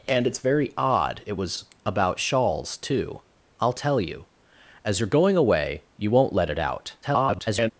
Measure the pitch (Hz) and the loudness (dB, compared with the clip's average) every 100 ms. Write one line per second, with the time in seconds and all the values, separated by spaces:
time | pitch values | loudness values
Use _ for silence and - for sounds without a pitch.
0 | - 127 120 113 131 147 143 - 135 113 | 0 0 0 0 0 2 0 -2 0 2
1 | 67 - - 95 90 - - - - 98 | 0 -4 -8 -6 -4 -6 -12 -6 -4 0
2 | 92 - - 135 113 76 - - - 131 | 0 0 0 2 2 -2 -8 -12 -4 -2
3 | 78 - _ _ _ _ 120 127 143 135 | -2 -10 _ _ _ _ -2 0 -2 0
4 | 82 - - _ _ _ - - 107 98 | -2 -8 -16 _ _ _ -20 -8 -4 -2
5 | 110 143 190 185 120 82 73 71 _ - | 2 4 4 4 4 2 0 -6 _ -6
6 | 104 120 135 92 82 76 73 62 - - | 2 4 4 0 0 -2 -4 -6 -10 -12
7 | - 123 135 - - 110 113 | -2 0 0 -2 -4 -2 -2